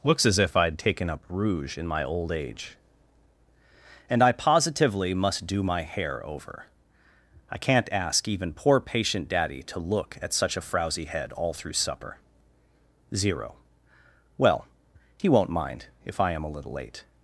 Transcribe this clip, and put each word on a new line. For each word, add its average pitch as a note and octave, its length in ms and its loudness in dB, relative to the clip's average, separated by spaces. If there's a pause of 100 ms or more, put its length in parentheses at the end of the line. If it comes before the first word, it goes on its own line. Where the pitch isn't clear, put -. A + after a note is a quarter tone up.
Looks D3+ 220 4
as G2+ 140 6
if G2 180 4
I'd E2 220 2
taken F2+ 320 0
up D2+ 180 -8
rouge F2+ 480 -2
in E2 80 -6
my D#2 180 -2
old E2 280 -4
age. D2 440 -8 (1300)
And A#2+ 140 6
I B2 80 8
positively C#3 840 4
must F#2+ 320 0
do G2 160 0
my F2 220 0
hair D#2+ 420 -6
over. - 400 -12 (840)
I - 80 -8
can't B2+ 320 2
ask F2+ 360 -2
even F#2 240 -4
poor C#3 280 4
patient G#2 500 -4
daddy D#2 340 -2
to - 160 -10
look F#2 400 -4
at F2 140 -6
such - 240 0
a F2+ 40 -4
frowsy E2 440 -4
head D2 280 -6
all E2 200 -4
through D#2 200 -10
supper. - 440 -4 (960)
Zero, E2+ 440 -2 (840)
well, A2 260 4 (540)
he G3 100 2
won't A2 220 6
mind, C#2 340 -4 (180)
if - 160 -8
I F#2 120 2
am D#2 120 -4
a D#2 60 -6
little C#2+ 240 -10
late." C2 320 -12 (200)